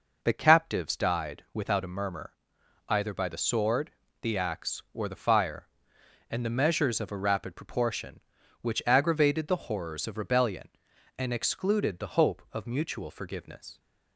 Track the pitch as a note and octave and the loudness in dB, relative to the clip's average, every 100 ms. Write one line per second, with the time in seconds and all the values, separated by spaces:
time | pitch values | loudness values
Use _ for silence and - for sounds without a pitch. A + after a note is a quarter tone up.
0 | _ _ - - D#3 D#3+ - G2 D#2+ - | _ _ 0 4 6 6 6 -4 -2 0
1 | F#2+ F2 D#2 D2+ - A2 G2+ G2+ F2+ F2+ | 0 0 -4 -10 -8 -6 0 0 0 -6
2 | G2+ E2 - _ _ _ _ _ - G#2 | -6 -6 -12 _ _ _ _ _ -2 -2
3 | G#2 G2 F2+ - - A#2 G#2+ A#2+ D#3 _ | 0 -2 -4 -2 0 2 2 0 -4 _
4 | _ _ A2+ G2+ F2+ E2+ - - _ A#2 | _ _ -2 0 -2 -4 -8 -10 _ -6
5 | G#2 F#2 - A2 F2 D#2 - _ _ _ | -6 -2 2 4 2 -6 -14 _ _ _
6 | - _ _ A#2+ A#2 A#2+ D3+ D#3+ C#3 A2+ | -20 _ _ -4 -2 2 0 2 0 -2
7 | G2+ G2+ G2+ G2 G2 - - - A#2 - | -4 -2 0 0 -2 -12 -6 0 0 -2
8 | C2+ D2+ _ _ _ _ A#2+ A2 - C3 | -10 -14 _ _ _ _ -4 -2 4 4
9 | D3+ D#3 D3 C#3+ D3+ F#3 - G#2 E2 D#2 | 4 2 2 2 -2 -4 -2 -4 -4 -6
10 | - G2+ G2 B2 A#2+ F2 - _ _ _ | -6 -6 0 2 2 -2 -12 _ _ _
11 | _ - B2+ A#2+ - - F#3 G#3+ B2+ F2+ | _ -8 -4 -2 -4 -2 0 2 0 -2
12 | F#2+ - C3+ F2 - A2+ A2+ B2+ E3 - | -2 4 4 2 -8 -8 -4 -4 -4 -6
13 | D#3 - F#2+ F#2 - - - - _ _ | -8 -10 -8 -8 -10 -16 -18 -20 _ _
14 | _ | _